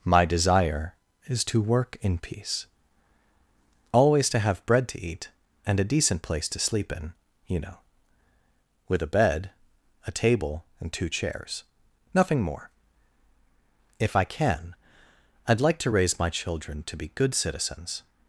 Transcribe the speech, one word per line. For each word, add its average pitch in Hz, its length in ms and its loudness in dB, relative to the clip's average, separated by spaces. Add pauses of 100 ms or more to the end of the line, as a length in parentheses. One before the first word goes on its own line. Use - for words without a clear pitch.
My 87 220 6
desire 82 680 2 (320)
is 123 180 -4
to 113 160 0
work 120 400 -2
in 92 160 0
peace, - 480 -10 (1300)
always 143 400 6
to 120 80 2
have 104 260 0
bread 123 240 4
to - 120 -12
eat - 280 -10 (340)
and 98 160 2
a 98 60 4
decent 117 380 0
place 78 260 -4
to - 100 -8
sleep - 320 -2
in, 80 220 -8 (340)
you 90 120 -2
know; 87 180 -12 (1120)
with 90 140 2
a 76 100 -4
bed, 95 380 2 (560)
a - 40 -6
table, 85 540 0 (140)
and 85 120 -8
two - 160 -6
chairs, - 580 -8 (500)
nothing 175 260 2
more. 78 300 -6 (1300)
If 110 160 -2
I 95 80 4
can, 87 500 -2 (760)
I'd 117 140 2
like 160 180 2
to 131 120 -2
raise 92 280 2
my 85 120 0
children 78 540 -8
to - 120 -10
be 78 160 -10
good 135 220 -2
citizens. - 680 -6 (240)